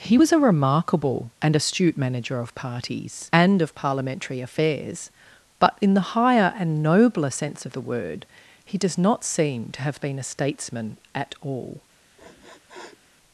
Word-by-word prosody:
He 220 +7 +5
was 320 +5 +7
a 335 - +6
remarkable 150 - +2
and 155 0 +4
astute 165 +3 +2
manager 125 -2 -3
of 120 -2 -8
parties 120 -3 -9
and 175 +3 +6
of 155 - -1
parliamentary 135 -1 -4
affairs, 155 +2 -3 0.5
but - - +4
in 200 -1 +4
the 195 +1 0
higher 230 -6 +4
and 160 -4 -2
nobler 170 - +4
sense 150 +4 -6
of - - -14
the - - -8
word - - -7 0.4
he 200 - -5
does 180 -3 -1
not 205 +7 +2
seem 140 -9 -2
to - - -11
have 145 -2 -4
been 140 -2 -5
a - - -9
statesman 125 -6 -6 0.2
at 140 +1 -6
all. 135 -4 -9
150 Hz, 155 wpm, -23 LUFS, 130-185 Hz, 0.5 s, was